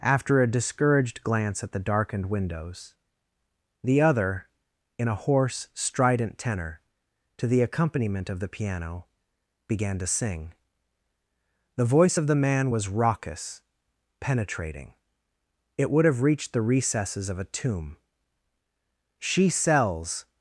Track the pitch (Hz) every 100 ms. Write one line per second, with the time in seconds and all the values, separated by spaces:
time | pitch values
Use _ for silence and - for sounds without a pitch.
0 | 123 135 - 139 123 120 - - 147 143
1 | 123 - - 110 104 98 101 101 92 104
2 | 107 101 95 104 92 82 82 87 - _
3 | _ _ _ _ _ _ _ _ 120 135
4 | 160 123 95 95 - _ _ _ _ -
5 | 117 104 - 135 127 - - - - -
6 | 127 123 113 - 123 98 82 80 _ _
7 | _ _ _ - 120 123 117 - 165 143
8 | 110 98 92 92 95 - 104 92 82 87
9 | - _ _ _ _ _ - 104 101 95
10 | 90 - 117 82 82 - _ _ _ _
11 | _ _ _ _ _ _ _ - 120 147
12 | 180 175 147 147 139 135 135 113 101 104
13 | 117 104 - 76 - - _ _ _ _
14 | _ _ - 127 101 - 80 71 62 _
15 | _ _ _ _ _ _ _ - 139 143
16 | 160 123 139 147 - 120 110 131 - 113
17 | 98 101 95 90 98 - 135 95 76 76
18 | _ _ _ _ _ _ _ _ _ _
19 | _ _ - - 190 - 170 151 110 82
20 | 82 - - _